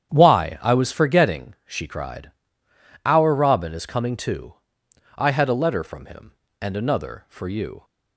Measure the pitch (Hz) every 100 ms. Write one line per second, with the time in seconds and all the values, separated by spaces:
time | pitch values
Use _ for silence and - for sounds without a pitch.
0 | _ 147 170 107 80 - 117 123 127 -
1 | 147 170 135 76 62 - _ - 76 -
2 | 67 62 - _ _ _ _ _ _ -
3 | - 160 160 139 143 117 82 82 - 123
4 | 120 120 - 85 - _ _ _ _ _
5 | _ - 143 139 135 123 165 107 78 78
6 | 67 - - _ _ _ 101 98 123 113
7 | 67 58 _ - 92 107 80 50 _ _
8 | _